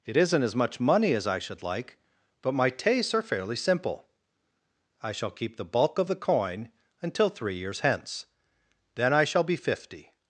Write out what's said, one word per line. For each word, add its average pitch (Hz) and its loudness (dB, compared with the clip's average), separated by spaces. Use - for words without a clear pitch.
It 113 0
isn't 170 4
as 110 0
much 120 0
money 170 4
as 104 0
I 92 0
should - -10
like, 92 -6
but 135 -2
my 131 4
tastes 226 0
are 220 2
fairly 104 -4
simple. 143 -2
I 110 -4
shall 104 -6
keep 113 -8
the 98 -8
bulk 127 0
of 185 0
the 190 -2
coin 110 -2
until 180 0
three 98 -6
years 92 -8
hence. - -2
Then 123 0
I 151 4
shall 170 2
be 165 0
fifty. - -6